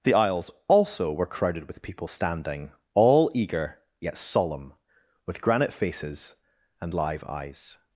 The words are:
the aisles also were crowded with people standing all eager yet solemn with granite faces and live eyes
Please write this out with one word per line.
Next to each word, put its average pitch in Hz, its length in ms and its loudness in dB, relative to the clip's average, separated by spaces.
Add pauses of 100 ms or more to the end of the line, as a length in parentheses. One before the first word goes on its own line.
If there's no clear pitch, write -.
the 127 120 4
aisles 95 340 2 (180)
also 190 440 4
were 85 160 0
crowded 85 400 -2
with - 160 -12
people - 240 -10
standing 78 640 -4 (240)
all 135 400 6
eager 85 440 -2 (220)
yet 85 160 -6
solemn 73 580 -2 (520)
with 90 140 -8
granite 117 320 2
faces - 640 -4 (440)
and 87 140 -6
live 78 300 -4
eyes 71 560 -6 (160)